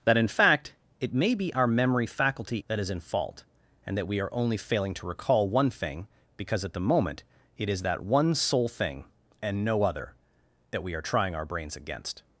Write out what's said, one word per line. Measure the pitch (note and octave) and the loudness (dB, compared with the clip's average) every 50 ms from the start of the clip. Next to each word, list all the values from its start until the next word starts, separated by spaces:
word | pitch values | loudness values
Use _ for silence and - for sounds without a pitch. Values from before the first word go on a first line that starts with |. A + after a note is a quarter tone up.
| _ | _
That, | - A2+ | 4 4
in | A#2 A2+ | 4 4
fact, | G#2 - - G#3+ F#3 D3+ - - - - _ _ _ _ _ | 2 4 4 6 6 6 4 0 -14 -20 _ _ _ _ _
it | C3+ - - | -6 -2 0
may | B2+ D#3+ A3+ B3 | 0 2 2 0
be | G3 G3 E3+ - | 0 -2 -2 2
our | B2+ B2+ | 2 2
memory | A#2+ A2+ A#2+ B2+ C3 B2+ B2 A#2 | 4 4 4 4 4 2 2 0
faculty | G#2+ - - C#3 C3+ C3 - A2+ - A#2+ G#2+ - | -2 0 0 0 0 0 -4 -6 -4 -4 -6 -2
that | - G#2+ G#2 | -2 -2 -2
is | G2 F2+ | 0 -2
in | F#2+ E2+ | -4 -6
fault | - - - G2 C#2+ G1+ - - - _ _ _ _ _ _ _ _ | -4 -2 -2 -2 -2 -4 -8 -16 -20 _ _ _ _ _ _ _ _
and | - G2 | -4 -2
that | G2+ F2+ | -2 -2
we | F2+ G#2 G2 | 0 0 -2
are | G2 - | -2 -2
only | - A#2+ A#2+ A#2 A2+ | -2 -2 0 0 0
failing | G2+ - - A#2+ G#2 G2 G2 F2+ | -2 -2 0 0 0 0 -2 -4
to | - - | -6 -6
recall | F2+ F2 - - - C3 A2 G2+ F#2+ | -8 -8 -4 2 4 4 4 4 4
one | G2+ B2+ C#3 B2+ | 4 2 2 2
thing | - - F2+ D2+ C#2 E2 G2 - _ _ _ _ _ | 0 -2 -6 -6 -6 -8 -12 -14 _ _ _ _ _
because | - G2+ - A2 G2 F#2+ | -12 -4 -2 -2 -2 -2
at | F#2 - | -4 -4
the | F#2 | -2
moment | F2+ A2 E3 E3 G#2 D#2 C#2+ - - _ _ _ _ _ _ | 0 2 2 2 2 0 -4 -8 -16 _ _ _ _ _ _
it | - A2 G2+ | -6 -2 -2
is | G2+ F2+ | -2 -2
that | F#2+ F#2 E2+ - - | 0 -2 -2 -2 -2
one | G2 A#2+ C#3+ D#3 E3 E3 | 0 2 2 4 2 0
sole | - - - - B2+ A#2+ | 0 0 0 2 2 0
thing, | A2+ - - G#2 D#2+ C2+ C2+ - - _ _ _ _ _ _ | 0 -2 -4 -4 -4 -4 -8 -14 -18 _ _ _ _ _ _
and | - G#2+ G2+ G2+ G#2 | -4 -4 -2 0 0
no | A2+ A2 G#2 G#2 | 0 2 2 2
other, | F#2 D#2+ D2 - - - _ _ _ _ _ _ _ _ _ _ _ | 0 0 -4 -10 -10 -14 _ _ _ _ _ _ _ _ _ _ _
that | - F#2+ E2+ | -6 -4 -4
we | F#2 E2+ | -4 -6
are | D#2+ | -4
trying | D#2 - - A2+ G2+ F#2 E2+ | -4 0 2 2 2 2 -2
our | D#2 D#2 | -4 -4
brains | D#2 F2 E2+ D#2+ D2 - | -4 -4 -6 -6 -6 -12
against. | C#2+ C#2+ D#2 C#2+ A1+ - - - - _ _ _ _ | -12 -10 -10 -10 -8 -10 -12 -12 -12 _ _ _ _